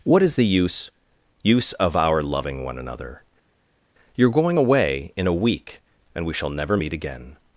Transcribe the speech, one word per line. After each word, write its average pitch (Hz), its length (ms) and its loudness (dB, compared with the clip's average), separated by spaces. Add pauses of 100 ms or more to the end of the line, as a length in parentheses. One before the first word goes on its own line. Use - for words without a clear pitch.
What 180 200 4
is 170 120 2
the 123 100 4
use 92 440 0 (540)
use 117 300 2
of 87 220 -2
our 80 280 2
loving 69 400 -6
one 64 160 -8
another? 64 420 -12 (920)
You're 123 160 4
going 165 260 2
away 107 640 2
in 92 100 0
a 90 60 2
week 98 480 -2 (340)
and 85 100 -6
we 80 80 -4
shall 73 180 -4
never 73 260 -2
meet 78 180 -2
again. 67 440 -10 (200)